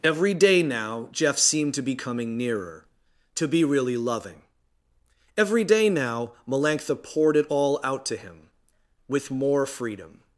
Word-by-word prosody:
Every 160 Hz, +6 st, +3 dB
day 185 Hz, -1 st, +6 dB
now, 115 Hz, -4 st, -5 dB
Jeff 155 Hz, -3 st, +1 dB
seemed 150 Hz, -2 st, +4 dB
to 140 Hz, -, -3 dB
be 135 Hz, +1 st, -2 dB
coming 120 Hz, -3 st, -6 dB
nearer, 105 Hz, -9 st, -5 dB, 0.5 s
to 160 Hz, -, 0 dB
be 165 Hz, +3 st, +2 dB
really 135 Hz, -5 st, +1 dB
loving. 120 Hz, -1 st, -5 dB, 1.0 s
Every 215 Hz, +2 st, +3 dB
day 215 Hz, +1 st, +5 dB
now, 120 Hz, -, -2 dB, 0.2 s
Melanctha 150 Hz, +3 st, 0 dB
poured 155 Hz, -1 st, +2 dB
it 150 Hz, 0 st, +3 dB
all 140 Hz, 0 st, +1 dB
out 135 Hz, 0 st, -4 dB
to -, -, -3 dB
him, 90 Hz, -4 st, -19 dB, 0.7 s
with 140 Hz, 0 st, -3 dB
more 135 Hz, +1 st, 0 dB
freedom. 120 Hz, -7 st, -10 dB
140 Hz, 150 wpm, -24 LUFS, 120-155 Hz, 1.0 s, day